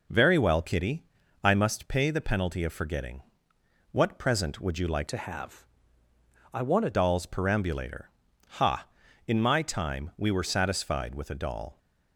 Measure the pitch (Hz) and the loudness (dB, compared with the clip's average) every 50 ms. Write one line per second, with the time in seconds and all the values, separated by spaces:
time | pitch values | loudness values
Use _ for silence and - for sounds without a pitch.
0 | _ _ - 117 127 170 185 165 113 90 78 80 82 - - 87 87 104 143 165 | _ _ 4 6 6 6 6 6 6 4 4 4 2 0 -2 0 0 -2 -4 -4
1 | _ _ _ _ _ _ _ _ - 101 98 101 104 110 - - - _ - 135 | _ _ _ _ _ _ _ _ 4 4 6 6 4 2 0 -6 -8 _ 0 0
2 | 135 156 151 160 - - 120 95 92 87 - 92 85 80 - - 82 76 82 71 | 2 2 0 -2 0 0 0 2 0 0 0 -2 -4 -4 -2 -6 -6 -4 -4 -6
3 | 64 60 62 67 - _ _ _ _ _ _ _ _ _ _ _ _ _ - 123 | -6 -6 -12 -14 -18 _ _ _ _ _ _ _ _ _ _ _ _ _ 2 2
4 | 165 190 - _ - 135 120 98 92 76 - - - 92 82 85 90 82 78 73 | 2 2 0 _ 0 0 0 2 0 -4 -4 -4 -4 -4 -2 -2 -2 -2 0 -2
5 | 76 - - 117 - - 85 76 67 - - - - _ _ _ _ _ _ _ | -2 -4 -8 -8 -8 -8 -10 -10 -10 -12 -14 -20 -20 _ _ _ _ _ _ _
6 | _ _ _ _ _ _ _ _ _ - - 117 127 127 165 214 226 - - 101 | _ _ _ _ _ _ _ _ _ -10 -6 -6 -2 0 0 0 0 0 0 2
7 | 92 90 90 90 - - - - 90 95 104 107 92 87 76 67 64 62 - - | 2 4 2 0 -2 -4 -4 -2 0 2 2 2 0 0 -2 -4 -6 -8 -10 -14
8 | - _ _ _ _ _ _ _ _ _ - - 139 101 64 - - _ _ _ | -16 _ _ _ _ _ _ _ _ _ -2 0 2 2 2 -2 -8 _ _ _
9 | _ - _ _ _ - 113 110 113 123 139 160 160 - - - 85 73 67 67 | _ -20 _ _ _ 0 0 2 2 2 2 0 -2 -2 -4 -4 -4 -4 -4 -6
10 | 73 85 _ - 98 107 98 92 87 - - 101 92 95 92 - - - 76 67 | -8 -10 _ -2 0 0 0 0 -2 0 0 0 2 2 0 -4 -2 -2 -4 -4
11 | 62 58 67 71 71 - 73 69 80 69 58 53 57 - - _ _ _ _ _ | -2 -6 -8 -10 -8 -8 -6 -6 -4 -6 -6 -6 -10 -12 -14 _ _ _ _ _
12 | _ _ _ | _ _ _